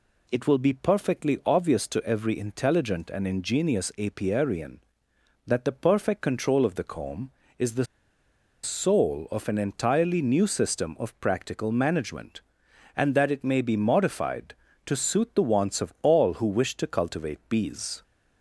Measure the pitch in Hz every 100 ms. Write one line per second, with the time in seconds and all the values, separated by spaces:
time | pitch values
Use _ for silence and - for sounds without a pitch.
0 | _ _ _ 120 151 139 135 135 - 202
1 | - 170 147 135 - 160 170 113 - 110
2 | - 113 110 107 104 - 131 170 120 87
3 | 85 98 95 95 92 127 165 104 - -
4 | 104 - 95 110 147 87 71 64 _ _
5 | _ _ _ _ - 123 143 131 165 202
6 | - 202 151 123 - 135 117 87 - 82
7 | 71 76 131 _ _ _ 123 117 123 _
8 | _ _ _ _ _ _ - - 185 202
9 | 95 73 80 110 - 104 101 - 117 143
10 | 170 175 131 139 202 - 104 - 82 78
11 | 117 _ 107 90 - - 110 117 135 170
12 | 110 69 53 - _ _ _ _ - -
13 | 139 135 143 143 135 131 120 107 107 156
14 | - - 69 64 - - _ _ - 143
15 | - 202 233 - 147 104 98 - 92 _
16 | 147 165 107 82 110 98 131 - 160 -
17 | 87 87 78 73 _ 113 82 - - -
18 | _ _ _ _